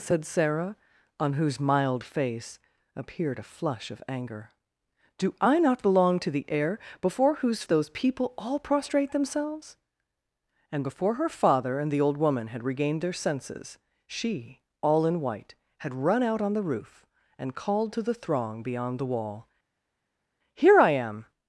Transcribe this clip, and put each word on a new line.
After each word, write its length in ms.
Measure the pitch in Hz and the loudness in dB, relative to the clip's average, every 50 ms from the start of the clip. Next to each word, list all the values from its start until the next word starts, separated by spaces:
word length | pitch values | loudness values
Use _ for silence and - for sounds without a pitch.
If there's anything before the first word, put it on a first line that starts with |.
said 240 | - - 180 160 156 | 0 0 -2 -2 -2
Sarah, 500 | - - 180 160 151 151 160 175 190 214 _ _ _ _ _ _ _ _ - | -2 -2 0 0 2 0 -2 -4 -6 -8 _ _ _ _ _ _ _ _ -2
on 140 | 156 143 139 | -2 -2 0
whose 260 | 143 160 147 131 117 | 0 0 0 0 0
mild 440 | 139 139 139 139 139 135 127 123 - | 0 2 2 4 2 2 0 -2 -6
face 560 | - - 156 139 123 117 113 113 - - _ _ _ _ _ _ _ _ | -6 -4 -2 -2 -2 -4 -6 -10 -14 -20 _ _ _ _ _ _ _ _
appeared 440 | - 131 - - - 175 147 123 113 | -14 -14 -12 -6 -4 -4 -4 -4 -6
a 40 | 107 | -10
flush 480 | - - - 170 156 127 110 - - | -16 -10 -6 -4 -4 -4 -4 -8 -14
of 100 | 120 - - | -14 -14 -10
anger. 420 | - 135 127 127 120 113 107 107 - _ _ _ _ _ _ _ _ _ _ _ _ _ | -8 -8 -8 -8 -8 -10 -14 -14 -18 _ _ _ _ _ _ _ _ _ _ _ _ _
"Do 180 | - 190 190 - _ | -2 -2 -2 0 _
I 200 | - 226 285 339 | 4 4 6 6
not 240 | 339 269 247 - - | 4 4 2 2 2
belong 360 | 202 190 185 180 180 180 180 | 4 6 6 6 6 2 2
to 100 | - 185 | -2 -2
the 120 | 139 147 - | -4 -4 -4
heir, 320 | - 151 147 147 160 202 - - - - _ | -2 -2 -2 0 -2 -4 -6 -12 -20 -12 _
before 360 | - 185 - - 262 285 311 | -2 -2 0 2 2 2 2
whose 280 | - - 240 226 - | 2 0 -2 -2 -2
those 280 | - - 170 156 151 - | 0 2 2 2 2 -2
people 440 | _ - - 262 254 - 254 240 - | _ -2 -2 -2 0 0 -6 -6 -6
all 220 | - 190 233 277 294 | -10 -6 -4 -6 -6
prostrate 540 | - - 285 285 277 - - 285 285 277 | -2 0 0 0 0 0 0 0 0 0
themselves?" 640 | - 285 285 262 - 302 294 302 311 311 - - - _ _ _ _ _ _ _ _ _ _ _ _ _ _ _ _ _ _ _ | 0 -2 -2 0 -2 -4 -4 -4 -8 -10 -14 -18 -20 _ _ _ _ _ _ _ _ _ _ _ _ _ _ _ _ _ _ _
And 100 | - 147 | -6 -4
before 320 | 131 139 - - 180 202 226 | -4 -4 -4 -2 -2 -2 0
her 140 | 254 320 320 | 0 -4 -4
father 500 | - - - 175 139 131 123 127 127 139 | 0 2 4 6 6 4 2 -2 -2 -2
and 120 | 147 156 | -2 0
the 100 | 147 143 | 2 2
old 160 | 143 147 143 | 2 2 2
woman 320 | 143 156 151 139 120 110 110 | 2 2 2 2 0 -4 -6
had 160 | 117 120 113 | -10 -6 -4
regained 380 | 135 131 131 147 147 156 160 | -4 -2 -2 -2 -2 -2 -2
their 100 | 165 180 | -4 -4
senses, 680 | 180 - - 180 151 131 - - - - - - - _ _ _ _ _ _ | -6 -4 -4 -2 -4 -4 -6 -10 -12 -12 -12 -16 -20 _ _ _ _ _ _
she, 540 | _ - - - 233 214 135 117 117 131 _ _ _ _ _ | _ -10 -6 -4 -4 -4 -4 -8 -12 -20 _ _ _ _ _
all 260 | - 147 156 160 160 | 2 4 4 4 4
in 140 | 160 175 170 | 2 0 0
white, 340 | 147 123 107 101 - - - _ _ _ _ _ | -2 -4 -4 -6 -10 -18 -20 _ _ _ _ _
had 160 | - 147 127 | -10 -8 -6
run 280 | 131 135 160 208 247 | 0 0 2 2 2
out 180 | 254 226 220 214 | 2 0 0 -2
on 120 | 208 202 | -2 -2
the 100 | 208 214 | -2 -2
roof 440 | 202 165 127 104 - - _ - _ _ _ _ _ _ _ - | -2 -2 -2 -4 -4 -10 _ -20 _ _ _ _ _ _ _ -10
and 180 | 135 131 - | -10 -8 -8
called 360 | - - - 202 208 226 214 | -6 -4 -2 -2 0 -2 -2
to 100 | 214 233 | -4 -4
the 120 | 214 233 233 | -4 -4 -6
throng 480 | - - - 156 127 117 110 110 113 | -6 -2 -2 -2 0 0 -4 -8 -8
beyond 360 | 113 135 120 120 123 123 127 123 | -6 -6 -4 -4 -4 -4 -4 -4
the 80 | 135 | -4
wall, 420 | 127 127 113 110 107 104 107 - _ _ _ _ _ _ _ _ _ _ _ _ _ _ _ _ _ _ _ _ _ _ | -2 -2 -4 -4 -6 -8 -12 -16 _ _ _ _ _ _ _ _ _ _ _ _ _ _ _ _ _ _ _ _ _ _
"Here 260 | - - 359 415 370 | 4 8 8 10 10
I 100 | 262 175 | 8 6
am! 340 | 147 131 120 110 107 107 110 _ _ _ _ | 4 2 0 -4 -6 -10 -14 _ _ _ _